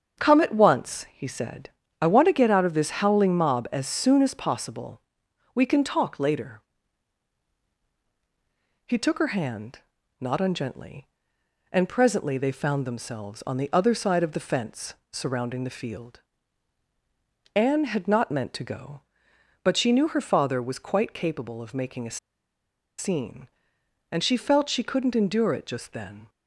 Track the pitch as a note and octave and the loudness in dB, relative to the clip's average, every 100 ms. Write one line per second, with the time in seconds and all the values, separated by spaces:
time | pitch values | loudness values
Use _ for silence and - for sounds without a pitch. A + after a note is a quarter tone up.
0 | _ _ - D4+ - G#3+ G3+ B2+ - - | _ _ 6 6 6 6 6 6 -2 -12
1 | - _ C3+ - B2+ C3 - _ _ _ | -14 _ -10 -6 -8 -8 -18 _ _ _
2 | E3 A3 F4 D#4+ A#3 G3 F3+ D#3 D3+ - | 4 6 6 4 4 4 4 0 -2 0
3 | G3+ G#3 F#3+ F3 D#3 B2 A2+ C#3 C3 - | 2 4 4 4 2 2 -2 -6 -4 0
4 | B3+ C#4 C4+ - D#3+ B2 - A#2+ A#2+ A2+ | 4 4 4 0 -4 -4 -6 -10 -12 -14
5 | _ _ _ _ _ - B3+ C#4+ C4+ E4 | _ _ _ _ _ 0 2 2 2 -2
6 | F#3 - C#3 C#3+ A2+ A2 _ _ _ _ | -2 -2 -2 -2 -6 -16 _ _ _ _
7 | _ _ _ _ _ _ _ _ _ _ | _ _ _ _ _ _ _ _ _ _
8 | _ _ _ _ _ _ _ _ _ A#3+ | _ _ _ _ _ _ _ _ _ 0
9 | D4+ D#4+ D4+ G3 C#3 G#2+ G#2+ - _ _ | 0 0 -2 -2 -4 -6 -12 -18 _ _
10 | _ _ B2+ D3 F#3+ E3+ C#3 - - - | _ _ -4 0 0 -2 -6 -8 -16 -18
11 | _ _ _ _ _ _ _ F#3 F3+ - | _ _ _ _ _ _ _ -2 0 2
12 | B3+ - C#3+ C3+ C#3 C3+ D3 C#3+ C3 A#2+ | 2 2 -4 -2 -4 -2 -2 -2 -4 -8
13 | - A2+ G2+ G#2 - C3 C#3 F3+ G#3+ A3 | -10 -12 -12 -10 -6 -6 0 2 2 0
14 | G#3 F3 E3 D#3 - C#3 A2 - - - | 0 0 0 -4 -4 -4 -4 -12 -14 -16
15 | _ - C#3 B2 A#2+ B2+ B2+ - A#2+ A2+ | _ -8 -4 -4 -4 -6 -8 -8 -10 -10
16 | A#2+ - _ _ _ _ _ _ _ _ | -14 -20 _ _ _ _ _ _ _ _
17 | _ _ _ _ _ G3+ A#3+ D4+ C#4 G#3 | _ _ _ _ _ 0 2 2 0 -2
18 | F3+ G#3+ - C#3+ A#2+ - B2+ - B2+ C#3+ | 0 0 0 -2 -4 -8 -10 -10 -12 -18
19 | _ _ _ _ _ _ F#3+ - A#3+ B3 | _ _ _ _ _ _ 0 2 4 4
20 | D#4 D4+ - F3 C#3 C3 B2 C3 - G3 | 4 0 2 2 2 0 -4 -8 -2 -2
21 | A#3 - E3+ D3+ A#2 A#2 A2+ C3+ B2+ - | -2 -4 -4 -4 -10 -10 -8 -6 -6 -8
22 | A#2 - _ _ _ _ _ _ _ - | -10 -12 _ _ _ _ _ _ _ -8
23 | - E3 A2+ - C3+ _ _ _ _ _ | -4 -2 -4 -12 -20 _ _ _ _ _
24 | _ E3+ - B3 - C#4+ D4 - A3+ C4 | _ -2 0 0 2 2 2 -4 -2 -2
25 | B3+ A#3 G3 G#3+ A3 C3 - A#2+ - A#2+ | 0 0 0 0 0 -2 -6 -12 -10 -12
26 | G2+ G#2 A2 _ | -12 -16 -20 _